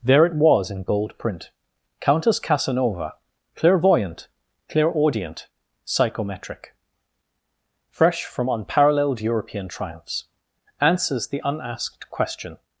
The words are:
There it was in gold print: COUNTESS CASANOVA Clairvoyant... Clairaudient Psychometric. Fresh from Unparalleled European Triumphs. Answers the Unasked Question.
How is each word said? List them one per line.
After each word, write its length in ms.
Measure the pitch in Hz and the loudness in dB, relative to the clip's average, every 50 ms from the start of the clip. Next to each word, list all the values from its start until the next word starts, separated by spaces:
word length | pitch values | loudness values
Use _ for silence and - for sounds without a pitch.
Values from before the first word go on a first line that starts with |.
| - | 4
There 220 | 123 135 147 165 | 6 6 6 6
it 80 | 175 160 | 4 4
was 380 | 151 156 160 139 104 92 90 | 2 4 4 4 4 2 -2
in 100 | 101 95 95 | -6 -6 -2
gold 340 | - 104 104 107 104 - _ | -2 0 0 -2 -4 -8 _
print: 320 | - 117 95 85 - - _ _ _ _ _ _ _ _ _ _ | -4 -4 -4 -4 -14 -20 _ _ _ _ _ _ _ _ _ _
COUNTESS 400 | - - 147 160 - 233 208 - | 2 2 2 4 2 0 0 0
CASANOVA 720 | - - 156 135 - - 123 127 131 117 95 87 80 78 - _ _ _ _ _ _ _ _ | 0 0 0 0 0 -2 -2 0 0 0 -2 -2 -6 -8 -8 _ _ _ _ _ _ _ _
Clairvoyant... 720 | - - 170 196 175 151 190 180 127 101 87 85 - - _ _ _ _ _ _ _ _ | 2 4 4 4 6 4 4 4 4 2 -4 -8 -12 -18 _ _ _ _ _ _ _ _
Clairaudient 800 | _ - 151 151 165 - 156 147 156 123 107 90 78 78 - - _ _ _ _ _ _ _ _ | _ 0 0 0 2 2 2 0 2 0 -2 -6 -6 -10 -14 -18 _ _ _ _ _ _ _ _
Psychometric. 880 | - - - 127 113 - - 104 101 98 - - - 92 _ - - _ _ _ _ _ _ _ _ _ _ _ _ _ _ _ _ _ _ _ _ _ _ _ _ | -6 0 0 0 0 0 -4 -6 -6 -6 -10 -10 -12 -14 _ -14 -20 _ _ _ _ _ _ _ _ _ _ _ _ _ _ _ _ _ _ _ _ _ _ _ _
Fresh 360 | _ - 160 175 180 - - | _ 2 2 2 2 -2 -12
from 240 | - - - 123 127 | -10 -6 -4 -2 -2
Unparalleled 720 | 123 110 104 - - 147 143 147 147 143 143 143 131 110 | -2 -4 -4 -2 2 4 4 4 4 2 0 0 -2 -2
European 460 | 107 113 117 110 - - - 104 95 | -2 -2 -2 -2 -4 -4 -8 -10 -8
Triumphs. 580 | 92 - - 101 85 82 85 _ - - - - _ _ _ _ _ _ _ _ _ _ _ | -8 -8 -8 -8 -8 -8 -12 _ -10 -12 -12 -12 _ _ _ _ _ _ _ _ _ _ _
Answers 480 | 143 151 180 180 - - 143 120 - | 2 2 2 0 -2 -4 -4 -4 -4
the 140 | - - 139 - | -6 -8 -4 -4
Unasked 680 | 139 147 156 135 120 120 - - - _ _ - _ | -4 -6 -4 -8 -10 -8 -8 -10 -12 _ _ -20 _
Question. 480 | - - 110 - - - - - - _ _ _ _ _ | -4 -4 -4 -4 -4 -12 -12 -14 -14 _ _ _ _ _